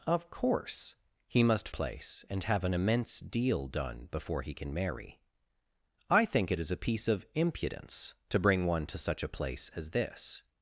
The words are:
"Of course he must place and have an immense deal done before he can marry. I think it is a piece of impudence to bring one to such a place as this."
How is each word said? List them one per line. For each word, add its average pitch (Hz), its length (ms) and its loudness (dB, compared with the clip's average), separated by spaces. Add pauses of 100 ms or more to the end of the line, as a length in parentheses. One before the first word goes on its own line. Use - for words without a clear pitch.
"Of 170 220 0
course - 640 -2 (320)
he 120 160 4
must 117 260 4
place - 600 -4
and 95 140 -2
have 95 220 0
an 92 100 2
immense 110 460 2
deal 90 460 0
done 64 440 -6
before 78 320 -4
he 73 100 -8
can 71 200 -6
marry. 82 480 -4 (920)
I 214 140 6
think 101 260 2
it 85 80 2
is 82 120 0
a 90 60 2
piece - 320 0
of 101 160 2 (100)
impudence - 800 -2 (140)
to 104 100 2
bring 92 260 6
one 85 220 2
to - 120 -4
such - 240 0
a 73 60 -6
place - 460 -4
as 78 160 -6
this." - 520 -2 (200)